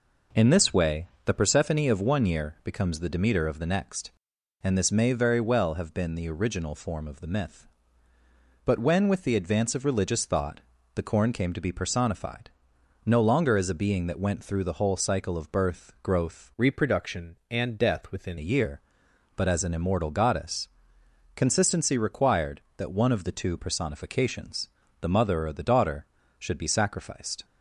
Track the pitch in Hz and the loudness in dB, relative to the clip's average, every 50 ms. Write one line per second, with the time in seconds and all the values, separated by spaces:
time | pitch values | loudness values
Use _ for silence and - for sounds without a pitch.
0 | _ _ _ _ _ _ - 120 113 120 156 202 - - - 95 82 78 76 78 | _ _ _ _ _ _ 2 4 6 6 6 6 4 4 4 4 4 4 0 -2
1 | 85 - _ _ _ - - - 107 - - 143 151 - 156 151 151 135 110 92 | -6 -10 _ _ _ -2 0 2 2 2 4 2 2 2 0 0 2 0 0 2
2 | 98 120 147 143 120 90 82 78 76 76 - _ _ 95 - - 101 87 78 76 | 2 0 2 2 2 2 2 0 -2 -6 -8 _ _ -12 -6 -2 -2 -2 -2 -4
3 | 87 82 80 85 95 117 110 87 78 78 73 78 82 82 95 98 65 _ - - | -4 -4 -2 0 0 2 2 2 0 0 -2 -4 -4 -2 -2 -4 -4 _ -12 -12
4 | - - _ _ _ _ _ _ _ _ _ _ - 95 95 95 90 - 101 107 | -12 -12 _ _ _ _ _ _ _ _ _ _ -2 0 2 2 2 2 2 2
5 | 117 123 131 117 123 117 120 120 113 107 123 117 95 82 80 90 85 78 _ 95 | 2 2 2 2 2 2 4 2 2 2 2 2 2 0 0 -4 -6 -6 _ -4
6 | 90 82 82 85 82 82 80 78 104 120 - 90 82 76 76 - - - 82 78 | -4 -2 -4 -4 -4 -6 -2 -2 -2 -2 -2 -2 -4 -4 -8 -8 -6 -6 -6 -6
7 | 78 76 69 - - 80 92 107 87 - - - - - _ _ _ _ _ _ | -6 -10 -10 -10 -8 -4 -4 -4 -4 -6 -10 -20 -20 -20 _ _ _ _ _ _
8 | _ _ _ _ _ _ _ _ _ _ _ _ _ - 123 - 113 151 165 185 | _ _ _ _ _ _ _ _ _ _ _ _ _ 0 0 2 2 2 4 4
9 | 202 202 190 185 - 127 117 104 87 85 107 107 113 - - 135 127 147 131 107 | 4 2 2 0 2 0 0 0 2 2 2 2 2 0 -2 -2 -2 0 2 2
10 | 95 - 117 - - _ 90 78 73 76 - - _ _ _ _ _ _ _ - | 2 2 0 -2 0 _ 0 0 0 -2 -8 -12 _ _ _ _ _ _ _ -8
11 | 98 - - 104 107 123 117 - 95 87 82 - - 90 - - 92 - - 123 | -4 0 2 2 2 2 0 -2 -2 -2 -2 -2 -4 -4 -2 -2 -4 -2 0 0
12 | 123 117 90 - - - - - - - _ _ _ _ _ _ _ _ _ _ | 0 0 -2 -4 -6 -10 -10 -12 -20 -20 _ _ _ _ _ _ _ _ _ _
13 | _ 110 117 120 110 110 120 160 175 135 110 98 92 90 92 76 101 101 101 92 | _ 2 4 4 6 4 4 4 4 4 4 2 2 0 -2 0 0 0 0 0
14 | 87 87 - - 95 101 101 - - - 101 98 92 87 82 - 104 98 95 - | -2 -2 -2 -2 -2 -2 -2 -4 -6 -4 -2 -2 -2 -2 -2 0 0 0 0 0
15 | - - 98 95 - 101 87 82 76 - - 98 95 92 85 - - - _ _ | 0 -2 -2 -2 -2 -2 -4 -4 -6 -2 0 0 0 0 -2 -4 -16 -20 _ _
16 | - - 92 87 85 80 - - - - _ - 117 135 - - 156 127 104 87 | -2 0 2 2 0 -2 -6 -14 -20 -20 _ 0 0 0 2 0 0 0 0 -2
17 | - - - 90 85 82 82 _ _ _ 113 120 120 123 113 104 117 107 87 - | -2 -6 -12 -10 -12 -12 -18 _ _ _ -4 -2 -2 -2 0 2 2 2 2 0
18 | - - - 87 - 92 87 80 76 85 127 143 110 71 71 - _ _ _ _ | -6 -10 -12 -8 -8 -8 -8 -6 -4 0 2 2 0 0 -4 -12 _ _ _ _
19 | _ _ _ _ _ _ _ - 95 92 87 85 92 85 85 82 85 92 95 87 | _ _ _ _ _ _ _ -2 2 2 2 2 0 -2 -2 0 0 0 0 0
20 | 82 78 73 101 110 123 113 - - - - - - _ _ _ _ _ _ - | 0 -2 0 0 2 2 0 -2 -4 -8 -8 -8 -8 _ _ _ _ _ _ -20
21 | _ _ _ _ _ - _ - 135 131 - - 185 - - 170 147 - 139 120 | _ _ _ _ _ -20 _ 0 0 2 2 2 2 2 0 0 0 0 0 0
22 | 110 101 - - 139 131 107 85 78 71 73 - _ _ _ - 98 - 92 98 | 0 -2 0 2 2 2 4 2 0 -4 -6 -12 _ _ _ -10 -10 -4 0 2
23 | 117 127 127 101 85 92 - - - 95 85 - - 90 - - 87 76 76 - | 2 2 2 0 -2 -6 -6 -4 -4 -2 -4 -2 -4 -6 -4 -4 -4 -6 -6 -8
24 | - - - - 131 117 - - - - - - - - _ _ _ _ _ _ | -12 -4 -2 0 0 0 -2 -8 -12 -10 -10 -10 -10 -12 _ _ _ _ _ _
25 | - 85 90 107 120 98 90 80 80 78 76 78 76 - 120 127 107 82 71 73 | -2 0 2 2 2 2 0 0 -2 -4 -6 -4 0 2 2 4 2 0 -2 -6
26 | - _ _ _ _ _ _ _ - - 90 73 82 76 - 110 107 101 - 90 | -12 _ _ _ _ _ _ _ -6 -6 -6 -4 -4 -2 0 0 0 0 -2 -10
27 | - - - - - - - - - _ _ _ | -12 -12 -16 -14 -10 -12 -10 -12 -14 _ _ _